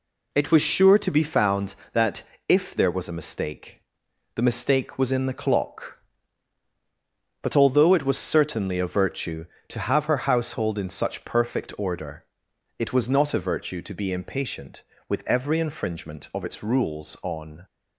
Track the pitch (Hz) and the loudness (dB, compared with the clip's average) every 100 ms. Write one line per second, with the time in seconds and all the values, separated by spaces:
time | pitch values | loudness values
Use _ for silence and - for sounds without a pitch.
0 | _ _ _ 143 143 160 - - 190 202 | _ _ _ -2 4 4 4 6 6 6
1 | 185 147 156 123 104 98 98 - - 117 | 4 0 2 2 2 0 -4 -8 -4 0
2 | 110 - - _ - 185 - - 92 90 | 2 0 -10 _ 0 0 2 0 0 0
3 | 87 82 - - 78 - - - _ _ | -4 -2 -2 -2 -4 -6 -16 -20 _ _
4 | _ _ _ - 123 - - 135 - - | _ _ _ 0 2 2 2 0 0 -2
5 | 127 131 131 127 - 107 - - - - | 0 0 -2 -4 0 0 0 -10 -16 -18
6 | _ _ _ _ _ _ _ _ _ _ | _ _ _ _ _ _ _ _ _ _
7 | _ _ _ _ - 147 139 139 160 185 | _ _ _ _ 0 4 4 6 4 4
8 | 135 131 - 156 143 113 95 92 90 101 | 2 2 4 2 2 -2 -2 -2 0 2
9 | 95 - - 80 80 _ _ 113 98 143 | 0 0 -6 -6 -10 _ _ -8 0 0
10 | 143 139 - 123 117 - 110 104 95 - | 0 -2 2 0 0 -2 -2 -2 -2 0
11 | - - - 120 117 120 - - 98 87 | -2 -4 -2 0 0 -4 -6 -4 -4 -4
12 | 73 78 _ _ _ _ _ _ 113 127 | -8 -12 _ _ _ _ _ _ -2 0
13 | 113 135 147 107 90 80 - 90 - 92 | 2 2 2 0 -2 -4 -4 -8 -8 -6
14 | 95 92 92 135 135 - 69 - _ _ | -4 -4 -6 -6 -6 -8 -12 -16 _ _
15 | _ 196 - 123 135 160 160 - 95 82 | _ -4 0 -2 0 -2 -2 -4 -6 -6
16 | - 76 - 101 90 - 107 131 92 78 | -8 -12 -8 -6 -6 -6 -2 0 0 -4
17 | 76 - 92 80 78 78 90 _ _ | -6 -6 -6 -8 -10 -16 -20 _ _